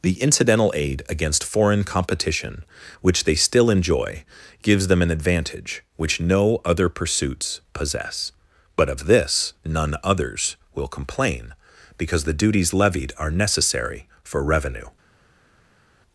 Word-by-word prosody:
The 90 Hz, 0 st, 0 dB
incidental 120 Hz, -5 st, +4 dB
aid 70 Hz, -1 st, -3 dB
against 75 Hz, 0 st, 0 dB
foreign 105 Hz, -1 st, +2 dB
competition 90 Hz, -2 st, -3 dB, 0.4 s
which 90 Hz, -2 st, +3 dB
they 80 Hz, -, +2 dB
still 120 Hz, +9 st, +5 dB
enjoy 95 Hz, -5 st, 0 dB, 0.4 s
gives 100 Hz, -2 st, +3 dB
them 95 Hz, -2 st, +4 dB
an 85 Hz, -, +1 dB
advantage 80 Hz, +1 st, -3 dB
which 80 Hz, -1 st, -1 dB
no 100 Hz, +6 st, +2 dB
other 85 Hz, +1 st, +2 dB
pursuits 80 Hz, -6 st, -3 dB
possess, 75 Hz, -1 st, -4 dB, 0.4 s
but -, -, +3 dB
of -, -, -7 dB
this -, -, +3 dB
none 80 Hz, -1 st, -2 dB
others -, -, -1 dB, 0.2 s
will -, -, -6 dB
complain, 70 Hz, -3 st, -4 dB, 0.5 s
because 85 Hz, -4 st, -1 dB
the 80 Hz, +2 st, -2 dB
duties 95 Hz, +1 st, +2 dB
levied 95 Hz, -8 st, +1 dB
are 75 Hz, +1 st, -4 dB
necessary 95 Hz, +4 st, +1 dB, 0.2 s
for -, -, -4 dB
revenue. 75 Hz, -4 st, -2 dB
85 Hz, 125 wpm, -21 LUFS, 75-100 Hz, 0.5 s, still